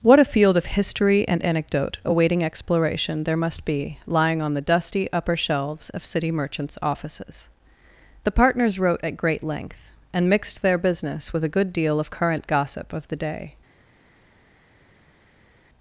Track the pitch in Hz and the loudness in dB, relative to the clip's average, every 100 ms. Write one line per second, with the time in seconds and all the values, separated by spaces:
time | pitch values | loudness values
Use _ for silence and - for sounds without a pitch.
0 | 226 285 269 220 202 175 - - 196 - | 10 8 8 6 6 4 2 -2 0 2
1 | 202 202 - 170 175 160 151 143 139 - | 4 4 2 0 0 -2 -2 -2 -2 -4
2 | - 170 165 175 160 - - 170 160 - | 0 2 4 2 -2 -6 -2 0 0 -2
3 | - 156 156 160 165 - - 143 147 147 | -4 -4 -2 -2 -2 -4 -4 -4 -6 -10
4 | - 165 160 160 151 147 139 170 - 196 | -2 2 2 0 -2 -2 0 0 0 -4
5 | 190 175 - 170 - 147 139 156 - 175 | -2 -2 -2 -2 -2 -2 -4 -8 -10 -8
6 | - - 165 165 135 - 143 - 151 143 | -8 -6 -4 -2 -4 -6 -8 -4 -4 -4
7 | 143 - - - - _ _ _ _ - | -8 -12 -12 -14 -16 _ _ _ _ -20
8 | - - - - 262 247 233 190 185 170 | -20 -4 0 4 4 4 0 2 0 0
9 | 165 - 170 156 156 143 139 - - - | -4 -2 -2 -2 -4 -6 -8 -16 -20 -20
10 | _ 180 180 208 - - 190 180 185 170 | _ 0 2 2 0 -2 0 2 0 0
11 | 151 147 - 165 156 190 196 180 156 151 | -4 -6 -4 -2 -2 0 -2 0 0 0
12 | 151 - 170 160 - 147 143 - - 160 | -2 -2 -2 -2 0 0 0 -8 -10 -10
13 | - 156 156 - 147 - _ _ _ _ | -8 -8 -6 -8 -12 -18 _ _ _ _
14 | _ _ _ _ _ _ _ _ _ _ | _ _ _ _ _ _ _ _ _ _
15 | _ _ _ _ _ _ _ _ | _ _ _ _ _ _ _ _